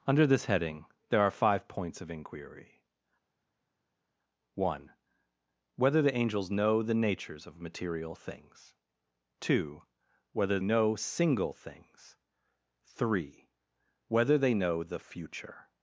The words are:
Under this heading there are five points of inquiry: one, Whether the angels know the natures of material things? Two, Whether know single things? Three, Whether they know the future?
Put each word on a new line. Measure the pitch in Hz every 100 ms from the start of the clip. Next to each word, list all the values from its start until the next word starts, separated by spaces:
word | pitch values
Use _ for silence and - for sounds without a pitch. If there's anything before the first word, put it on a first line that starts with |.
| -
Under | 143
this | 151 131
heading | - 95 82 76 - _ _
there | 113
are | 101
five | - 110 101 -
points | - 87 -
of | 85
inquiry: | 80 76 76 69 69 - _ _ _ _ _ _ _ _ _ _ _ _ _ _ _ _ _ _
one, | - 92 71 73 _ _ _ _ _ _ _ _
Whether | - 131 151
the | 143 123
angels | 117 104 92
know | 101 107 110
the | 113
natures | 113 110 95 - 78
of | 82 82
material | 85 - 87 82 82
things? | 82 - - 76 - - _ _ _ _ _ _ _
Two, | - 127 76 73 _ _ _ _ _
Whether | 110 98 98
know | 98 113 110
single | 110 - - 170 117 82
things? | - - 73 - _ - _ _ _ _ _ _ _
Three, | _ - 113 101 71 - _ _ _ _ _ _ _
Whether | 113 120 147
they | 135
know | 110 90 82
the | 82 85
future? | - 87 80 - - - - _